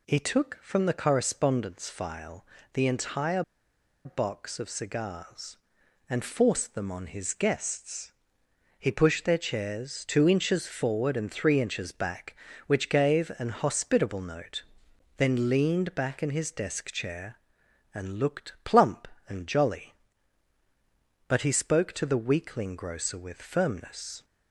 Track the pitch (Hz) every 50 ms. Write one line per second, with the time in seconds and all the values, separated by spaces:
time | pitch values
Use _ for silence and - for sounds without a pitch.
0 | _ - 147 147 - - - 269 294 - - - - - - 190 190 180 156 -
1 | - 151 143 127 - - - _ 156 139 131 123 104 95 87 - - - - -
2 | 95 82 80 82 80 80 82 90 _ _ - - - _ _ 135 131 131 127 120
3 | - - - 143 147 160 180 190 175 _ _ _ _ _ _ _ _ _ _ _
4 | _ 131 _ - 117 101 104 - - - - - 113 - - - 117 104 - 117
5 | 113 101 90 85 87 - - - - - - _ _ _ _ _ _ _ _ _
6 | _ _ 127 123 - - - - 240 247 175 - - - _ 110 101 98 92 90
7 | 92 87 - 101 92 - - _ - 214 170 - - - - - - - - -
8 | - - _ _ _ _ _ _ _ _ _ _ _ _ _ _ - 139 - -
9 | 156 156 151 - - 180 170 165 - - - 110 101 101 104 107 123 139 - -
10 | - - - 147 147 170 190 185 - - 190 165 - - - - - 117 107 107
11 | 120 143 135 123 107 98 - - - 156 147 139 123 101 - - 95 85 - _
12 | 101 90 90 - - - - - - - - - - - 143 135 - - - 143
13 | 143 143 151 165 165 - - - 123 117 110 - - 143 - - - _ 254 247
14 | 143 107 107 95 95 87 82 85 87 - - - - _ - - _ - _ _
15 | _ _ _ - 139 131 131 120 120 120 131 135 143 156 170 180 185 175 - -
16 | 131 135 135 - 160 147 139 160 156 - _ - 104 85 - - - - - -
17 | - 92 85 87 92 107 117 _ _ _ _ _ _ _ _ _ _ _ _ 107
18 | 95 95 98 104 131 147 - - _ - - _ _ - - 240 196 117 87 -
19 | - - - - _ - 101 95 87 85 - 143 147 120 87 82 - - _ _
20 | _ _ _ _ _ _ _ _ _ _ _ _ _ _ _ _ _ _ _ _
21 | _ _ _ _ _ _ 127 123 - 147 131 - - _ 151 160 185 - - -
22 | 165 139 135 120 113 120 139 165 - - - 120 104 95 92 87 95 87 85 82
23 | - - - 90 90 90 85 - - - - 170 190 151 101 85 - - - -
24 | - - - - _ _ _ _ _ _